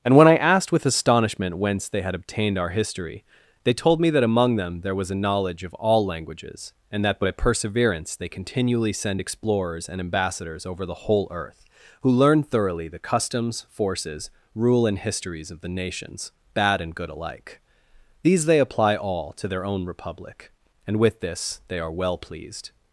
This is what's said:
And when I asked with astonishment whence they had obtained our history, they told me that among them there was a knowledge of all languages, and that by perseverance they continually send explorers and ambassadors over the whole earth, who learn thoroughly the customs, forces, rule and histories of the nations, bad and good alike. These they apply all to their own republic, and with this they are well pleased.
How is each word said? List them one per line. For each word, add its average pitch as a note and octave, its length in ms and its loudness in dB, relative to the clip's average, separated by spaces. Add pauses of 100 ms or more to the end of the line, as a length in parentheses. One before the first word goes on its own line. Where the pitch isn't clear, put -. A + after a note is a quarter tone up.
And B2+ 120 6
when D#3 120 12
I D#3+ 80 10
asked F3+ 360 2
with E3 140 0
astonishment A2 720 2
whence G2+ 280 0
they G2+ 140 -4
had F#2 140 -4
obtained G2 420 -4
our F2 120 -2
history, F2+ 540 -6 (400)
they B2 100 2
told E3 280 2
me E3+ 80 4
that D3 140 4
among A#2+ 320 4
them F2 260 -4
there F#2+ 140 -4
was F#2+ 160 -4
a G2 40 -2
knowledge G2 480 -2
of F2 120 -12
all A2 280 4
languages, E2 720 -8 (180)
and G#2 140 -2
that G2+ 140 0
by G2 100 2
perseverance G#2+ 880 0
they F2+ 120 -10
continually A2+ 680 -2
send G2 280 -4
explorers F#2 720 -4
and F#2 100 -8
ambassadors F2+ 680 -4
over F#2 200 -8
the E2 180 -10
whole G#2 280 2
earth, E2+ 340 -12 (380)
who C3 80 4
learn C#3+ 340 6
thoroughly F2+ 420 -2
the E2+ 120 -14
customs, A#2 760 -4
forces, F#2+ 580 -6 (240)
rule A#2 320 4
and G2+ 120 0
histories E2+ 520 -8
of E2 100 -14
the F2+ 80 -10
nations, - 600 -8 (240)
bad G2+ 260 2
and E2 140 -8
good E2+ 140 -8
alike. D2+ 500 -12 (640)
These E3 220 4
they D#3+ 160 6
apply G#2+ 340 2
all F2 380 -6
to - 160 -8
their F#2 160 -4
own G2 200 -2
republic, F2 680 -14 (340)
and G#2 100 -2
with A2 220 4
this - 480 -8
they F2+ 140 -6
are E2 100 -6
well F2+ 260 -2
pleased. D#2+ 540 -16 (220)